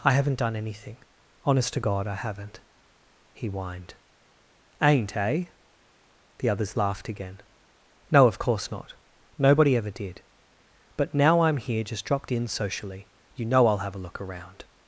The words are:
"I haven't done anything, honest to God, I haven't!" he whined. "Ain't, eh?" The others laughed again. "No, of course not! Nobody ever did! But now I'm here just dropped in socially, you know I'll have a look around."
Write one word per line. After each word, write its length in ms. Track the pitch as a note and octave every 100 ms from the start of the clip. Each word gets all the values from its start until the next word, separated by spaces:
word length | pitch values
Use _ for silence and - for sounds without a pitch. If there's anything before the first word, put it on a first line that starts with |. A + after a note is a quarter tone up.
"I 100 | C#3+
haven't 260 | C3+ C#3 C3
done 160 | A#2
anything, 420 | A2 A2 G#2+ - A2 - _ _ _
honest 300 | - C3+ B2
to 60 | B2+
God, 300 | A2 G2 G2+
I 80 |
haven't!" 460 | G2 A#2 G2+ G2+ - _ _ _ _ _ _ _
he 140 | - A2
whined. 480 | F#2+ F#2 F2+ F2 - _ _ _ _ _ _ _ _
"Ain't, 360 | D3+ C#3+ G#2 -
eh?" 300 | G2+ D#3 F3 _ _ _ _ _ _ _ _ -
The 120 | B2
others 280 | G2+ G#2 -
laughed 320 | G2+ G2 -
again. 320 | G2+ F#2 G2 - _ _ _ _ _ _
"No, 180 | D3 B2
of 100 | -
course 320 | - G#2+ -
not! 240 | G#2 - - _ _ _ -
Nobody 380 | C#3 C#3+ D3
ever 160 | B2 G#2
did! 320 | - G2 - _ _ _ _ _ _ _
But 200 | - -
now 260 | C#3+ C#3+ E3+
I'm 160 | D#3+ C#3+
here 260 | - A2
just 220 | A2 G#2+
dropped 260 | - C#3 -
in 160 | A#2+ A#2
socially, 640 | - G#2 - G2+ F#2+ - _ _
you 100 | -
know 220 | A2+ C3 A#2
I'll 120 | G2+
have 180 | G2 F#2+
a 20 |
look 220 | F2+ -
around." 440 | F#2+ F2+ F2+ F#2 - _